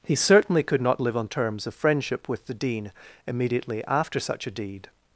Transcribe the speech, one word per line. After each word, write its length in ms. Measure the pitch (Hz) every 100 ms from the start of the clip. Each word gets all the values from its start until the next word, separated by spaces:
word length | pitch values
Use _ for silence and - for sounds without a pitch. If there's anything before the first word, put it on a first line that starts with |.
He 120 | -
certainly 480 | 143 - 202 - 170
could 180 | - 139
not 220 | 123 127
live 180 | 120 117
on 100 | 107
terms 400 | - 113 107 117
of 80 |
friendship 540 | - 156 147 - 127 -
with 180 | 117 -
the 60 |
Dean 380 | 113 131 113 104 - - - -
immediately 560 | 120 123 120 - 110 -
after 320 | 139 160 139
such 280 | - 123 123
a 40 |
deed. 380 | 98 101 98 - _ _